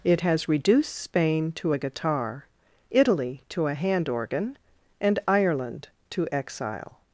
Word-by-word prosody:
It 175 0 +4
has 165 -2 +1
reduced 200 - +4
Spain 160 -2 +1
to 160 -1 -1
a 145 - +1
guitar, 140 -2 -3 0.4
Italy 150 - +3
to 160 -4 0
a 145 - -2
hand 180 -1 0
organ 125 - -3 0.4
and 205 0 +2
Ireland 160 -10 +1 0.2
to 175 -3 -2
exile. 140 -2 -6
160 Hz, 135 wpm, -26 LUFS, 140-190 Hz, 0.4 s, It